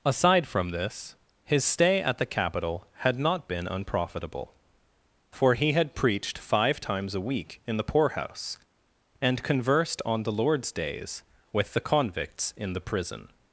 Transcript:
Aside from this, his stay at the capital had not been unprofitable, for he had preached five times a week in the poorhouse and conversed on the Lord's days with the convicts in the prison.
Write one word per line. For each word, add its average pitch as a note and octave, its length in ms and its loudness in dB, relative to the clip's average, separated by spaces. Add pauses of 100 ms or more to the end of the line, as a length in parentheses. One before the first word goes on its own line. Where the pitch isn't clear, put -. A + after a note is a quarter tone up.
Aside F3 440 4
from F2 240 0
this, F2 440 -6 (280)
his C#3+ 200 2
stay F#3 380 4
at C#3 160 -2
the C3 80 0
capital E2+ 640 -2 (120)
had B2+ 200 2
not D#3 280 -2
been F2 200 -4
unprofitable, F2 880 -4 (760)
for C3 240 4
he D3 200 2
had D#3 200 2
preached - 460 0
five A#2+ 400 2
times G2 340 -4
a G2 80 -2
week G#2+ 460 -6
in A2+ 100 -2
the A2 60 -2
poorhouse - 760 -2 (640)
and B2+ 220 0
conversed C#3 600 0
on A2+ 200 -2
the A2 80 -2
Lord's B2 400 0
days - 500 -6 (320)
with - 200 0
the - 80 2
convicts - 760 -2
in G2 180 -4
the F#2 60 -4
prison. A1+ 480 -6 (240)